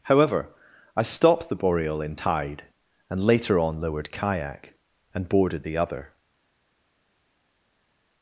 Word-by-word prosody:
However, 145 +2 +3 0.5
I 110 - +1
stopped 165 +8 +5
the - - -3
Boreal 80 -5 -1
in 75 0 -8
tide, 75 -1 -4 0.4
and 95 +1 -5
later 115 -3 +4
on 80 -1 -2
lowered 75 -2 -6
kayak, 90 -9 -6 0.4
and 90 -1 -7
boarded 90 -6 +1
the 80 +1 -7
other. 85 0 -5
85 Hz, 115 wpm, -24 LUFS, 75-110 Hz, 0.5 s, stopped